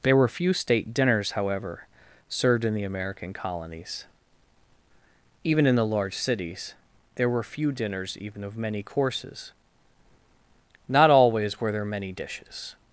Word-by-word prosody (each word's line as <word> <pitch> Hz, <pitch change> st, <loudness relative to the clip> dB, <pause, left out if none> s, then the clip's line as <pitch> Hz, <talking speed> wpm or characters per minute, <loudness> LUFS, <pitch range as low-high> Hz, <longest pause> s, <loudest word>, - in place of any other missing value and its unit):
There 130 Hz, 0 st, +6 dB
were 135 Hz, -2 st, +7 dB
few 180 Hz, +10 st, 0 dB
state 115 Hz, -, 0 dB
dinners, 120 Hz, -7 st, +3 dB
however, 100 Hz, -3 st, -4 dB, 0.5 s
served 120 Hz, -2 st, +2 dB
in 110 Hz, -, 0 dB
the 105 Hz, -2 st, -3 dB
American 95 Hz, -1 st, -6 dB
colonies, 85 Hz, -4 st, -8 dB, 1.4 s
even 155 Hz, -3 st, +4 dB
in 125 Hz, -, +5 dB
the 115 Hz, -2 st, +3 dB
large 105 Hz, -3 st, -2 dB
cities; 95 Hz, -9 st, -4 dB, 0.4 s
there 125 Hz, -1 st, +2 dB
were 120 Hz, -1 st, -1 dB
few 150 Hz, +7 st, -3 dB
dinners, 100 Hz, -7 st, -5 dB
even, 100 Hz, 0 st, -11 dB
of 100 Hz, +2 st, -10 dB
many 110 Hz, -2 st, -4 dB
courses; 130 Hz, +5 st, -4 dB, 1.4 s
not 150 Hz, +4 st, +8 dB
always 110 Hz, -6 st, +6 dB
were 110 Hz, -3 st, -1 dB
there 105 Hz, -1 st, -3 dB
many 100 Hz, -2 st, -6 dB
dishes. -, -, -10 dB
110 Hz, 140 wpm, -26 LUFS, 100-125 Hz, 1.4 s, not